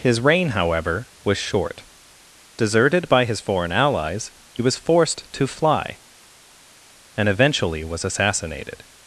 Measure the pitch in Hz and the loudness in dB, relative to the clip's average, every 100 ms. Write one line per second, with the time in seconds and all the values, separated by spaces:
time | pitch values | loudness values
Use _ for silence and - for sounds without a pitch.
0 | 131 117 131 175 175 104 85 82 87 85 | 2 2 2 2 0 0 0 0 -2 -4
1 | 123 - 101 98 - 104 82 - - - | -8 -6 -2 -2 -2 -2 -4 -8 -20 -20
2 | - - - - - - 110 110 135 175 | -20 -20 -20 -20 -20 -4 2 4 4 2
3 | 165 131 120 107 - 95 87 95 143 101 | 2 2 2 -2 -2 -2 0 2 2 0
4 | 78 98 - - - - 123 - - 170 | -4 -6 -10 -16 -14 -2 -2 0 2 2
5 | 160 - - - 135 - 156 120 - - | 2 -2 -12 -6 -4 0 0 0 -4 -12
6 | - - - - - - - - - - | -20 -20 -20 -20 -20 -20 -20 -20 -20 -20
7 | - - 104 98 139 143 92 80 80 82 | -10 -2 0 4 2 2 -2 -4 -6 -6
8 | 90 - 101 - 82 71 - - - - | -6 0 0 0 -6 -10 -12 -16 -20 -20